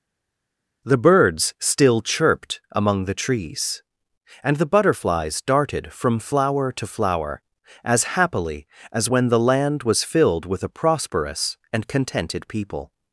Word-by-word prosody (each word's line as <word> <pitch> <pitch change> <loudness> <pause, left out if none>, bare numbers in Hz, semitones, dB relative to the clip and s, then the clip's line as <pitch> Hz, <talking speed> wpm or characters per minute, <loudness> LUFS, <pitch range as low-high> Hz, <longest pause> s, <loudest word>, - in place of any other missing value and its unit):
The 140 - +4
birds 120 - +5
still 120 -6 +4
chirped - - 0
among 100 -2 0
the 100 - -3
trees 110 - -3 0.6
and 145 +1 +1
the 170 -4 -1
butterflies 85 - +1
darted 140 +1 -1
from 115 -3 -1
flower 135 +2 -1
to - - -8
flower 85 - -3 0.4
as 120 0 +2
happily 85 - -1 0.3
as 115 0 0
when 125 0 +2
the 120 -1 +3
land 140 +3 +1
was 110 -3 +2
filled 90 - +2
with 95 +1 -6
a - - -4
prosperous 160 -3 -2 0.2
and 110 -2 -3
contented 130 - -4
people. 105 -2 -8
120 Hz, 135 wpm, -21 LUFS, 95-140 Hz, 0.6 s, birds